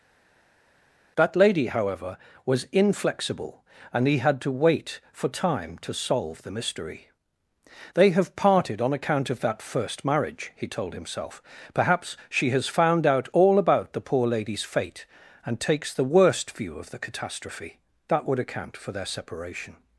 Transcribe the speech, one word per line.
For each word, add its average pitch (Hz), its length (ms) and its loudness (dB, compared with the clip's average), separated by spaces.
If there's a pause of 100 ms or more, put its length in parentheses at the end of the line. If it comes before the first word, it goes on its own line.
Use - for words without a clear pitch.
(1160)
That 165 200 4
lady, 180 300 6
however, 95 500 -4 (280)
was 131 280 0
inflexible; 180 920 0 (280)
and 123 120 2
he 147 140 4
had 135 220 2
to 143 100 -4
wait 147 480 0 (140)
for - 160 -4
time 95 500 -4
to - 140 -10
solve 92 500 -4
the 95 80 -12
mystery." 95 580 -10 (840)
They 196 180 6
have 175 240 0
parted 180 460 2
on 131 140 0
account 135 340 -2
of 123 120 -4
that 110 200 -2
first - 420 -6
marriage," 139 520 -2
he 117 120 -8
told 92 280 -8
himself." - 480 -10 (320)
Perhaps 170 420 0 (140)
she - 180 0
has 127 180 0
found 165 380 2
out 135 280 2
all 196 260 6
about 156 340 2
the - 140 -8
poor 123 220 2
lady's 110 340 -4
fate, - 440 -6 (380)
and 117 160 -6
takes - 320 -2
the 131 160 -2
worst 175 440 4
view 82 260 -8
of - 140 -14
the - 80 -14
catastrophe. - 800 -12 (260)
That 151 180 -2
would 135 140 -2
account 120 380 -8
for - 160 -12
their 95 140 -8
separation. 87 720 -12 (220)